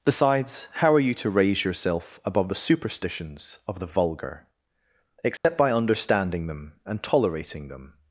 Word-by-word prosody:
Besides, 135 -1 +4
how 160 -2 +4
are 145 -3 +4
you 125 - +1
to 115 - -2
raise 100 -1 +2
yourself 90 -2 -2
above - - -1
the - - +2
superstitions 75 -3 -1
of 105 -3 -8
the 95 - -7
vulgar, 80 -6 -4 0.8
except 165 -1 0
by 140 -2 +4
understanding 100 -6 0
them 75 -1 -12
and 105 +1 -7
tolerating 80 -2 -2
them? 65 0 -18
95 Hz, 150 wpm, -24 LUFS, 80-125 Hz, 0.8 s, Besides